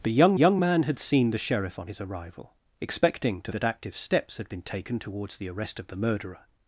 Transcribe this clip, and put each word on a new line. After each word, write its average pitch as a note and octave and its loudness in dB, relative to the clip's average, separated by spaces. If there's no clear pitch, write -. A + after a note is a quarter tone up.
The A2+ 0
young F3 6
young F#3 6
man F3 4
had C3+ -2
seen B2 4
the A2 -2
Sheriff G2 -2
on F#2 -10
his G2 -12
arrival, F#2 -10
expecting A#2+ 0
to - -8
that G#2+ -4
active A2+ -4
steps - -2
had G#2 -10
been F#2 -10
taken G#2+ -6
towards G2+ -8
the F#2+ -8
arrest G2+ -8
of F#2 -12
the F#2 -12
murderer. G#2 -2